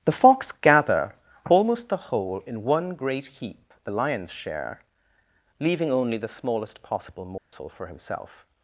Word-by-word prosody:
The 155 - +5
Fox 260 - +6
gather 150 -1 +5 0.3
almost 235 +7 +4
the 195 - 0
whole 95 - -5
in 115 -4 -9
one 165 +8 0
great 135 -2 -4
heap 135 0 -14
the - - -9
Lion's - - -3
share, - - -8 0.8
leaving 165 +1 0
only 125 -3 0
the 115 +1 -7
smallest 110 -1 -6
possible 95 - -8
morsel 95 +1 -14
for - - -13
himself. - - -11
140 Hz, 145 wpm, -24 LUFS, 115-175 Hz, 0.8 s, Fox